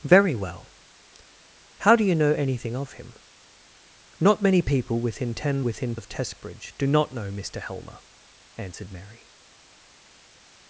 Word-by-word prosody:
"Very 190 -1 +7
well. 95 -7 -8 1.1
How 225 +3 +8
do 225 - +2
you 190 -4 +3
know 150 -1 +4
anything 125 -5 -3
of 135 +1 -7
him?" - - -18 1.0
"Not 205 +5 +5
many 190 -3 +5
people 125 -5 0
within 120 0 -4
ten 140 0 -2
within 120 -1 -3
of 105 -2 -12
Testbridge - - -9
do 140 - 0
not 150 0 +3
know 105 -6 -7
Mister 100 -1 -8
Helmer," - - -11 0.5
answered 95 +1 -11
Mary. 100 +5 -17
130 Hz, 135 wpm, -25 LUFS, 115-150 Hz, 1.1 s, How